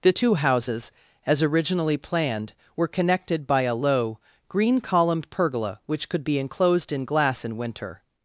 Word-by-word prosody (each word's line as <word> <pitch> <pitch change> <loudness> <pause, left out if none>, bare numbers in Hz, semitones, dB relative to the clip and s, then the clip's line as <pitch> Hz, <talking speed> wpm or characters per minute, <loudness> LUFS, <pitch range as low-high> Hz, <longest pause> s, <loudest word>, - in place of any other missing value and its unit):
The 185 - +7
two 230 +3 +3
houses, 125 -5 0 0.3
as 150 +1 +3
originally 160 0 +2
planned, 135 -9 -3 0.2
were 170 - +2
connected 180 -4 0
by 135 -2 +4
a 125 -2 0
low, 120 -3 0 0.3
green 235 +6 +2
columned 170 -4 +2
pergola 120 - -2
which 155 0 -4
could 170 -5 -2
be 145 -1 0
enclosed 175 +5 +1
in 135 -3 -3
glass 145 -5 +1
in 115 -1 -6
winter. 120 -1 -8
150 Hz, 160 wpm, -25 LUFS, 125-175 Hz, 0.3 s, The